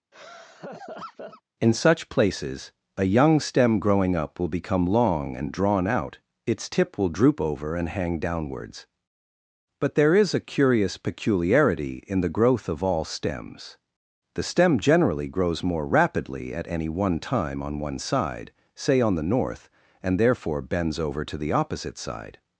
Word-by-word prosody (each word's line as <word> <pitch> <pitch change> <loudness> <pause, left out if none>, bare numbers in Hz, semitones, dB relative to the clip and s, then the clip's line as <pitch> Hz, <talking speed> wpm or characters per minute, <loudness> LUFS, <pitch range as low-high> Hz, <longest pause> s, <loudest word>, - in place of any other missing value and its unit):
In 115 0 +5
such 160 +8 +3
places 65 0 -1 0.3
a 95 - -2
young 130 +11 +5
stem 120 -8 +3
growing 100 -3 +2
up 75 -1 -4
will 90 -1 -2
become 90 +2 -1
long 90 - +1
and 70 +2 -6
drawn 95 +2 +1
out; - - -2 0.3
its - - -2
tip 180 - -1
will 100 -2 +1
droop 130 - +3
over 75 +1 -3
and 85 -1 -3
hang 85 0 -3
downwards. 80 -6 -7 0.9
But 145 - -1
there 155 +2 +5
is 205 -3 +4
a - - -1
curious 125 -9 +2
peculiarity 75 -6 +1
in 95 -1 -1
the 90 - 0
growth 115 +6 +2
of 85 +1 -4
all 90 -5 0
stems. - - -8 0.6
The - - -4
stem 175 -2 +3
generally 145 - +3
grows 85 +3 -2
more 85 -5 -2
rapidly 65 -2 0
at - - -7
any 80 -2 -4
one 90 -1 -1
time 70 0 -3
on 75 +1 -6
one 70 -4 -6
side, - - -3 0.2
say 135 -3 +2
on 110 -5 +2
the 80 - -3
north, - - -2 0.3
and 95 +1 0
therefore 110 - +1
bends 80 +3 -3
over 75 -2 -4
to 80 - -8
the 75 +1 -4
opposite - - -2
side. - - -10
90 Hz, 155 wpm, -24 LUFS, 75-115 Hz, 0.9 s, In